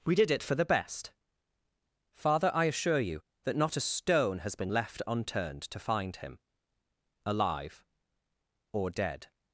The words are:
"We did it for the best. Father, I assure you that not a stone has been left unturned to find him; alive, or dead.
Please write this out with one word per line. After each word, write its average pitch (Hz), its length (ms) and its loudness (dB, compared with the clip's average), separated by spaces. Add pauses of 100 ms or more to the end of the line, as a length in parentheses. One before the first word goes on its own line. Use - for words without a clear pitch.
"We 165 120 2
did 196 160 4
it 139 100 2
for - 140 0
the 160 100 2
best. - 460 -2 (1000)
Father, 156 420 2
I 165 120 2
assure 156 340 2
you 85 220 -2 (220)
that - 120 -2
not 151 220 2
a 139 40 0
stone 123 580 2
has 101 160 -6
been 92 160 -4
left 110 360 -2
unturned 95 580 -2
to - 140 -12
find 98 380 -2
him; 65 220 -12 (880)
alive, 90 580 -2 (880)
or 95 180 0
dead. 90 380 -4 (260)